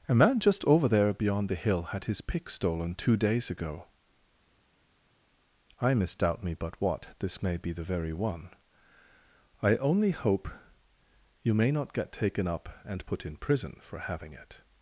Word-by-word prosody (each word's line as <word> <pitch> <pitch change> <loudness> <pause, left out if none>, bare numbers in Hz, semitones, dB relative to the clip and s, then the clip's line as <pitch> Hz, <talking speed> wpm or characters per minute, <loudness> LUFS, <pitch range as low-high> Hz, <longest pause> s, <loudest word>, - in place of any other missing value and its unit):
"A 130 - +3
man 230 - +7
just 205 -2 +4
over 150 -1 +7
there 105 -3 +4
beyond 100 0 0
the 95 - -1
hill 90 -2 0
had - - -7
his - - 0
pick - - -6
stolen 85 +1 -1
two 110 +4 +3
days 110 +3 +1
ago. 85 -4 -7 1.9
I 125 +2 +4
misdoubt 90 -1 0
me 85 -3 -3
but 80 +1 -8
what - - -2
this - - -1
may 90 -2 0
be 85 0 -5
the 85 -1 -8
very 80 -3 -3
one. 90 -2 -4 1.1
I 105 +2 +5
only 190 - +3
hope 100 - 0 0.9
you 115 - +2
may 110 +4 +4
not 145 -2 -2
get - - -4
taken 100 -2 -1
up 85 -2 -5 0.2
and - - -8
put - - -6
in 75 - -8
prison 145 - -1
for - - -12
having 75 -1 -7
it." - - -15
100 Hz, 170 wpm, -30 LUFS, 85-120 Hz, 1.9 s, man